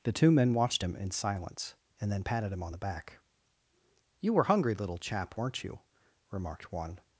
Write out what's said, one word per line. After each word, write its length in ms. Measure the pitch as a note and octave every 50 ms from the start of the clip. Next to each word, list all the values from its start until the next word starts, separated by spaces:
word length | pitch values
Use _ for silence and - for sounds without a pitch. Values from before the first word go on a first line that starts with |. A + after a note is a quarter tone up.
| _
The 80 | A#2+
two 200 | G#2+ - D#3 D#3+
men 220 | E3 C#3+ B2 B2 A#2
watched 300 | A#2 A#2+ A#2+ - -
him 140 | F#2+ F2 F2
in 160 | - G2 F#2
silence, 640 | - - - G#2 G2+ F#2+ E2 - - - - - - _ _ _ _ _
and 120 | A2 G#2
then 120 | G2+ G2 F#2+
patted 280 | - A#2+ A#2 G#2+ G2+
him 120 | G2 F#2 F2
on 100 | E2+
the 60 | E2+
back. 420 | F2+ G2 G2+ F2 D#2+ - - - - _ _ _ _ _ _ _ _ _ _ _ _ _ _ _ _ _ _ _ _
''You 120 | - G#3+ A#3
were 100 | F3+ B2
hungry, 300 | - D#3 - A#2 A#2 G#2
little 240 | F#2+ G#2 F#2 F2
chap, 400 | F2 - - A2+ G2+ F#2 - -
weren't 280 | A2 A#2 C3 B2+ - -
you?" 160 | - - - _ _ _ _ _ _ _ _ _ _
remarked 420 | - F#2+ F2+ E2 D#2 - - -
one. 280 | - E2+ D#2+ E2 F#2 F#2 _ _ _